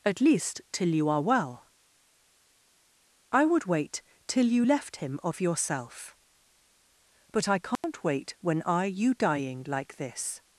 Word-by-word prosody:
At 205 -2 +1
least 300 +4 +4
till 180 -4 0
you 155 -2 +2
are 150 -1 +2
welL 185 - +1 1.7
I 255 +4 +6
would 330 0 +3
wait 160 -5 -1 0.2
till 255 -1 +3
you 240 0 +4
left 285 +3 +2
him 145 -3 -7
of 170 0 -4
yourself, 150 -8 -2 1.2
but 215 -2 +1
I 200 -1 +4
can't 270 - -6
wait 145 -5 -2
when 165 -2 0
I 175 +2 +1
you 210 +7 +1
dying 135 - -1
like 135 -1 -5
this. 135 -6 -5
175 Hz, 140 wpm, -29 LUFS, 145-240 Hz, 1.7 s, I